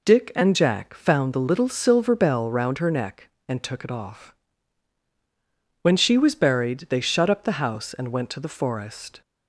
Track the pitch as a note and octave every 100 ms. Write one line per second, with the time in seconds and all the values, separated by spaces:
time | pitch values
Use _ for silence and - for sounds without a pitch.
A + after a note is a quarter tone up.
0 | - A#3 B3 - F#3 F#3 D3 G2+ - -
1 | - D3 C3 C3 C3 F#3 B3+ - - A#3+
2 | A#3 A#3 E3 B2 A2+ A#2+ B2 C#3 E3+ D3+
3 | G2 - - _ - B2+ - C3 B2+ A#2+
4 | F#2+ G#2 - _ _ _ _ _ _ _
5 | _ _ _ _ _ _ _ _ E3+ F3+
6 | - B3 D4 - C#3+ B2+ A#2+ C3 - B2+
7 | - - F3 G3+ - D3 B2+ A2 - -
8 | B2+ B2+ B2 - D3+ - C3 A2+ G#2 -
9 | - - _ _